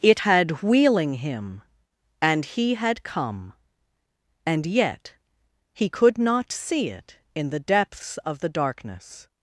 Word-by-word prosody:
It 220 Hz, +1 st, +7 dB
had 180 Hz, -4 st, +3 dB
wheeling 220 Hz, -, +4 dB
him, 110 Hz, -8 st, -8 dB, 0.6 s
and 155 Hz, -1 st, +3 dB
he 240 Hz, -, -1 dB
had 230 Hz, 0 st, -2 dB
come, 100 Hz, -9 st, -7 dB, 0.9 s
and 160 Hz, -1 st, 0 dB
yet 225 Hz, +9 st, -1 dB, 0.6 s
he 215 Hz, -4 st, -1 dB
could 235 Hz, +4 st, +4 dB
not 235 Hz, +1 st, +1 dB
see 305 Hz, -, -2 dB
it -, -, -16 dB, 0.2 s
in 150 Hz, -2 st, -3 dB
the 150 Hz, +1 st, -4 dB
depths 195 Hz, +7 st, -1 dB
of 155 Hz, -3 st, -6 dB
the 170 Hz, -, -2 dB
darkness. 130 Hz, -, -6 dB
165 Hz, 135 wpm, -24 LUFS, 140-230 Hz, 0.9 s, It